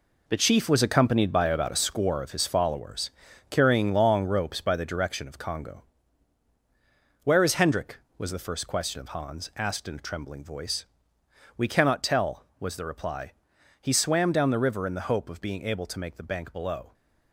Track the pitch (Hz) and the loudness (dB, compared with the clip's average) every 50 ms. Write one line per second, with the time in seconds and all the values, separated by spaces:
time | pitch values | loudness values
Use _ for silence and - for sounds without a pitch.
0 | _ _ _ _ _ _ 113 110 - - 226 226 - - 151 123 120 110 - 143 | _ _ _ _ _ _ 0 0 4 4 4 4 6 4 4 4 4 4 6 4
1 | 131 120 120 113 107 92 95 90 87 82 80 78 71 64 - - - - - 110 | 4 6 4 2 2 4 2 2 2 2 2 0 -2 -2 -2 -2 -4 -2 -2 0
2 | 98 92 80 71 67 - - 78 - - - 92 87 80 76 69 52 50 52 - | 0 0 0 -2 -4 -6 -4 -4 -4 0 2 2 2 2 0 -4 -8 -12 -8 -8
3 | - - _ _ - - - - _ _ - - 139 131 123 113 104 101 98 101 | -10 -10 _ _ -20 -20 -20 -20 _ _ 4 4 6 6 6 4 2 2 4 4
4 | 110 113 110 101 98 92 101 98 82 80 - - - 101 90 85 85 80 87 90 | 6 6 4 2 2 0 0 0 0 -2 -6 -4 0 0 0 0 -2 -4 -2 -2
5 | 92 87 - - 76 67 - - - 92 82 80 76 - - - _ _ _ _ | -2 -2 -2 -8 -12 -12 -14 -10 -8 -6 -6 -6 -8 -12 -14 -18 _ _ _ _
6 | _ _ _ _ _ _ _ _ _ _ _ _ _ _ _ _ _ _ _ _ | _ _ _ _ _ _ _ _ _ _ _ _ _ _ _ _ _ _ _ _
7 | _ _ _ _ _ 139 156 180 185 156 - - 185 165 117 95 - - - - | _ _ _ _ _ 4 4 6 6 4 4 4 4 4 4 2 -4 -6 -18 -20
8 | _ _ _ - - 90 92 90 - - 85 - - - - 90 85 - - - | _ _ _ -8 -6 -6 -6 -6 -6 -6 -8 -8 -6 -4 -4 -4 -4 -4 -8 -10
9 | 65 - - 82 76 71 76 82 - - _ - 110 104 98 - _ 95 76 73 | -12 -10 -10 -10 -10 -8 -10 -12 -12 -12 _ -6 -4 -4 -4 -6 _ -10 -10 -10
10 | - - - 80 73 67 71 71 71 82 78 71 80 - - - - _ _ _ | -10 -8 -8 -8 -8 -10 -14 -14 -14 -12 -12 -12 -8 -8 -8 -8 -8 _ _ _
11 | _ _ _ _ _ _ _ _ - - _ - 120 117 - - 151 143 127 - | _ _ _ _ _ _ _ _ -20 -20 _ -4 -4 0 2 4 4 4 2 0
12 | - - 147 127 98 78 62 - _ _ _ _ 101 92 - - 85 80 78 - | 0 0 2 2 2 0 -4 -8 _ _ _ _ -8 -8 -6 -6 -8 -8 -8 -6
13 | - 85 73 67 65 - _ _ _ _ _ _ _ _ _ _ _ 135 131 - | -8 -6 -6 -6 -10 -12 _ _ _ _ _ _ _ _ _ _ _ 0 0 0
14 | - 156 156 170 180 175 160 156 143 135 123 113 127 131 110 101 92 95 90 90 | 2 2 2 2 4 2 2 2 2 2 2 2 2 0 0 -2 -4 -4 -4 -6
15 | - - 120 104 - - 85 - - 104 98 92 - 110 110 92 87 - - 98 | -2 0 0 0 0 -6 -12 -8 -6 -6 -6 -4 -4 -4 -4 -4 -6 -8 -8 -8
16 | 90 85 - - 85 80 95 90 82 82 - - 85 92 85 71 - - _ _ | -8 -8 -10 -12 -8 -6 -6 -6 -6 -10 -10 -6 -4 -4 -6 -6 -8 -16 _ _
17 | _ _ _ _ _ _ | _ _ _ _ _ _